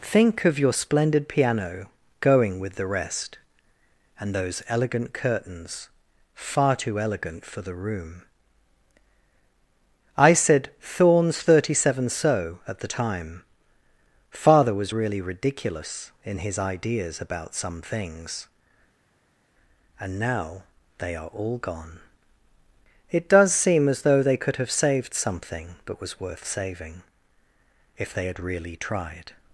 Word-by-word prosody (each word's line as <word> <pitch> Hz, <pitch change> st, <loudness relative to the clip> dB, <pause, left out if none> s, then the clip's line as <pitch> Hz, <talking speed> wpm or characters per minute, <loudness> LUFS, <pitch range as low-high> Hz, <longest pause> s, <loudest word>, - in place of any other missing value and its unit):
Think 215 Hz, -1 st, +4 dB
of 170 Hz, -4 st, +4 dB
your 135 Hz, -3 st, +3 dB
splendid 150 Hz, +1 st, +2 dB
piano 105 Hz, -, 0 dB, 0.4 s
going 120 Hz, -9 st, +4 dB
with 95 Hz, 0 st, -9 dB
the 95 Hz, -, -4 dB
rest, 100 Hz, 0 st, -4 dB, 0.8 s
and 100 Hz, -1 st, -6 dB
those 90 Hz, -2 st, -4 dB
elegant 120 Hz, 0 st, -2 dB
curtains, 90 Hz, -9 st, -5 dB, 0.4 s
far 140 Hz, -2 st, +1 dB
too 110 Hz, -3 st, -4 dB
elegant 100 Hz, -6 st, -5 dB
for -, -, -11 dB
the 95 Hz, -, -10 dB
room. 90 Hz, -3 st, -9 dB, 1.9 s
I 150 Hz, +4 st, +10 dB
said 150 Hz, -4 st, +4 dB
THORNS 170 Hz, -2 st, +4 dB
thirty 155 Hz, -3 st, +5 dB
seven 130 Hz, -4 st, +2 dB
so 90 Hz, -, 0 dB
at -, -, -9 dB
the -, -, -7 dB
time; 90 Hz, -8 st, -5 dB, 0.9 s
father 150 Hz, -7 st, +6 dB
was 100 Hz, +2 st, -4 dB
really 105 Hz, -3 st, -2 dB
ridiculous 95 Hz, +10 st, -6 dB
in 100 Hz, -, -8 dB
his 105 Hz, -1 st, -5 dB
ideas 95 Hz, -1 st, -4 dB
about -, -, -9 dB
some 85 Hz, -1 st, -6 dB
things. 80 Hz, -7 st, -8 dB, 1.5 s
And 95 Hz, 0 st, -8 dB
now 100 Hz, -7 st, -4 dB, 0.4 s
they 85 Hz, -1 st, -6 dB
are 80 Hz, 0 st, -11 dB
all 110 Hz, +7 st, -6 dB
gone. 80 Hz, -4 st, -10 dB, 1.1 s
It 170 Hz, 0 st, -1 dB
does 195 Hz, -1 st, +9 dB
seem 160 Hz, -6 st, +5 dB
as 135 Hz, -, -1 dB
though 140 Hz, -2 st, +5 dB
they 135 Hz, -1 st, +3 dB
could 140 Hz, +2 st, -3 dB
have 130 Hz, -3 st, -4 dB
saved 135 Hz, -5 st, +1 dB
something 85 Hz, -2 st, -5 dB
that -, -, -10 dB
was -, -, -9 dB
worth -, -, -10 dB
saving 90 Hz, -3 st, -7 dB, 0.9 s
if -, -, -7 dB
they 90 Hz, -, -4 dB
had 90 Hz, -, -7 dB
really 85 Hz, -2 st, -8 dB
tried." -, -, -8 dB
105 Hz, 130 wpm, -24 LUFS, 90-140 Hz, 1.9 s, I